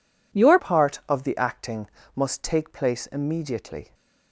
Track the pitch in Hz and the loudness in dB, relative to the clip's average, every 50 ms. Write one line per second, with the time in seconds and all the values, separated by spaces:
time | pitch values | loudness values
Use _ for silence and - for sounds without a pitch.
0 | _ _ _ _ _ _ _ 196 220 254 233 - - - 180 160 147 143 - - | _ _ _ _ _ _ _ 4 6 6 6 6 4 2 4 4 4 4 0 -8
1 | _ - 147 131 135 139 - - 127 120 - _ - - 113 110 104 - _ - | _ -4 -4 -2 -2 -4 -2 -2 -4 -4 -4 _ -10 -8 -8 -8 -8 -12 _ -20
2 | - _ _ 131 135 131 - - - - 165 160 156 - - - 143 127 123 - | -20 _ _ -4 -4 -4 -4 -8 -6 -2 -2 -2 -2 -4 -8 -2 -2 -2 -2 -2
3 | - - - 143 143 147 160 165 156 143 123 104 _ - - 76 73 _ _ _ | -8 -10 -6 -4 -4 -2 -4 -4 -4 -6 -8 -8 _ -10 -14 -14 -14 _ _ _
4 | _ _ _ _ _ _ | _ _ _ _ _ _